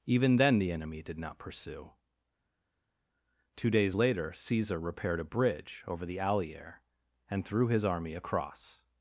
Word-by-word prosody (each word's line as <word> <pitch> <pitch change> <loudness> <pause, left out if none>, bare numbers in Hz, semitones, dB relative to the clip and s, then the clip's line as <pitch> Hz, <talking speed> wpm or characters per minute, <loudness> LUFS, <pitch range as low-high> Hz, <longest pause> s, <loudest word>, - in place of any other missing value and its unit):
Even 125 0 +5
then 135 -3 +7
the 95 -3 0
enemy 80 -1 -7
did 80 0 -10
not 80 -1 -9
pursue. - - -12 1.6
Two 115 - 0
days 100 -3 +3
later 120 +4 +2
Caesar 110 -7 -1
repaired 85 0 -3
a 85 - -5
bridge - - -1
over 85 +1 -6
the 90 +2 -6
Allier 95 -9 -3 0.5
and 100 -1 -3
threw 120 +4 +2
his 110 -2 +2
army 85 -4 -2
across. 90 - -6
95 Hz, 145 wpm, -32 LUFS, 85-110 Hz, 1.6 s, then